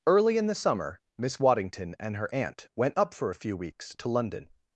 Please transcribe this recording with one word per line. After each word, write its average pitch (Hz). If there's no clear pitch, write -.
Early 214
in 214
the 208
summer, 92
Miss 123
Waddington 98
and 107
her 104
aunt 117
went 127
up 196
for 117
a 90
few 104
weeks 85
to 120
London. 113